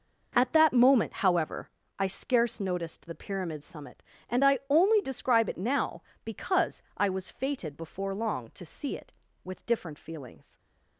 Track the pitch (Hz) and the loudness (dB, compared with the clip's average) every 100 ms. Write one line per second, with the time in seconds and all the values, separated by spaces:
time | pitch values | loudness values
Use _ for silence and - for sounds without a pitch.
0 | _ _ _ - 262 311 311 247 254 262 | _ _ _ 0 2 4 4 6 6 6
1 | 160 - 196 175 156 76 - _ _ - | 2 0 2 2 0 -6 -10 _ _ -4
2 | 190 - - 240 233 - 190 180 165 - | -2 -2 0 0 0 -2 -4 -2 -4 -8
3 | - 160 - 196 175 156 - 160 139 - | -10 -12 -6 -4 -4 -6 -8 -10 -12 -14
4 | _ - _ - 277 277 _ 302 392 440 | _ -20 _ 2 4 2 _ 4 6 4
5 | 285 262 - 226 196 160 208 269 147 - | 2 -4 2 2 2 -2 -2 0 -2 -6
6 | _ _ - 214 - 349 131 - _ - | _ _ -10 -10 0 2 2 -4 _ -2
7 | 202 185 - - 269 277 160 143 165 - | -2 0 -6 -4 -4 -2 -6 -8 -10 -6
8 | 196 196 220 135 117 - 170 - 277 185 | -4 -2 -2 -2 -6 -12 -10 -6 -4 -4
9 | - _ _ _ 185 185 - 233 170 147 | -8 _ _ _ -10 -10 -2 -2 -2 -10
10 | - 165 123 90 - - _ _ _ | -10 -8 -10 -12 -20 -20 _ _ _